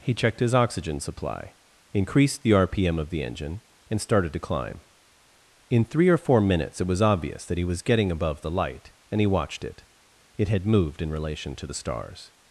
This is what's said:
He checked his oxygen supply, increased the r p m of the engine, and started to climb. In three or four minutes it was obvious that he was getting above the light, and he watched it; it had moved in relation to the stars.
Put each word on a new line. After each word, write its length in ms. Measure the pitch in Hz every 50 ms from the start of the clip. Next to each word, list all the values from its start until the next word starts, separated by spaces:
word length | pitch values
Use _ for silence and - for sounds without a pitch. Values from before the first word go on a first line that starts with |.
He 140 | - - 120
checked 240 | - - 113 - -
his 160 | 127 117 123
oxygen 440 | 127 120 110 - - 80 80 73 71
supply, 540 | - - - - 80 65 52 50 50 - _ _ _ _ _ _ _ _ -
increased 480 | 104 95 - - 143 139 139 - -
the 120 | - 113 104
r 120 | 95 92
p 220 | 87 - 101 92
m 100 | 87 82
of 140 | 80 76 73
the 100 | 87 78
engine, 400 | 67 60 62 - 73 71 85 107 _ _ _ _ _ _
and 120 | 110 104
started 320 | - - 117 101 90 78 71
to 60 |
climb. 420 | 85 - - 87 69 60 50 - 80 _ _ _ _ _ _ _ _ _ _ _ _ _ _ _ _ _ _
In 140 | 127 117 110
three 240 | - - 151 175
or 100 | 185 175
four 220 | - - - 131 113
minutes 400 | 101 98 92 82 67 - - -
it 80 | 92
was 140 | 90 92 90
obvious 440 | 110 107 104 85 76 71 - - -
that 120 | - 87
he 80 | 85 90
was 220 | 87 90 90 -
getting 240 | - 120 113 107 92
above 300 | 85 78 87 80 73 -
the 100 | - 78
light, 420 | 85 92 87 69 64 - _ - _ _ _ _
and 80 | 107 107
he 80 | 107
watched 380 | 101 95 87 73 - - - -
it; 180 | 62 - - - _ _ _ _ _ _ _ _ _ _
it 100 | - 107
had 180 | 92 107 95 87
moved 360 | 107 110 104 87 73 71 -
in 100 | 85 78
relation 420 | 78 78 78 78 78 - - 73 65
to 100 | - -
the 120 | 69 69
stars. 560 | - - - 62 57 50 50 87 - - - _ _ _ _